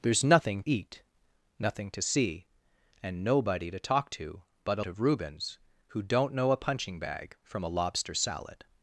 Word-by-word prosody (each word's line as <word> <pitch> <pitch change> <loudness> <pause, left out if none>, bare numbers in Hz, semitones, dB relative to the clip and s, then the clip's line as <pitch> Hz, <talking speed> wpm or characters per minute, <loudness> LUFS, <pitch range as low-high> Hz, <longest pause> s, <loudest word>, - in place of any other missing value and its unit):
There's 115 0 +5
nothing 135 -10 +6
eat, 120 -10 -2 0.6
nothing 105 -2 -3
to - - -8
see, 85 +3 +2 0.6
and 90 -1 -6
nobody 100 -9 +2
to 95 - -8
talk 140 +5 +1
to 90 +5 -9 0.2
but 100 - 0
a 105 - -1
of 90 +3 -10
Reubens 115 - 0 0.3
who 110 - -5
don't 125 +7 +2
know 130 0 +3
a 135 - +4
punching 125 - -3
bag - - -8
from 90 - -7
a - - -3
lobster 85 +1 -1
salad." - - -2
105 Hz, 170 wpm, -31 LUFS, 90-130 Hz, 0.6 s, nothing